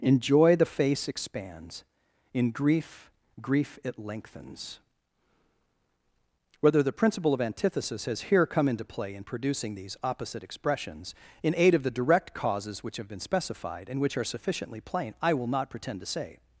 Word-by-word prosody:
In 135 0 +6
joy 150 +7 +8
the 165 -1 +5
face 140 -3 0
expands, 85 -3 -8 0.5
in 125 -2 +2
grief 150 +5 0 0.3
grief 140 +1 0
it 125 -3 -7
lengthens. 105 0 -11 1.8
Whether 150 -1 +6
the 135 - 0
principle 205 - +2
of 130 - 0
antithesis 115 - -2
has 115 -4 -3
here 190 -5 +5
come 155 -2 +2
into 115 -4 -2
play 100 0 -8
in 100 - -12
producing 120 -2 -4
these 95 0 -10
opposite - - -5
expressions, 85 +3 -5 0.3
in 155 +1 +1
aid 175 +1 +7
of 165 -5 +4
the 130 - -1
direct 165 +9 +3
causes 100 0 -4
which 115 - -8
have 115 -4 -9
been 100 -2 -12
specified 185 - -4
and 135 +2 -4
which 140 -1 0
are 120 - 0
sufficiently 120 - -5
plain, 175 -9 -5
I 165 0 +4
will 125 -5 -2
not 135 +2 -1
pretend - - -9
to - - -14
say. - - -6
130 Hz, 165 wpm, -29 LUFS, 110-155 Hz, 1.8 s, joy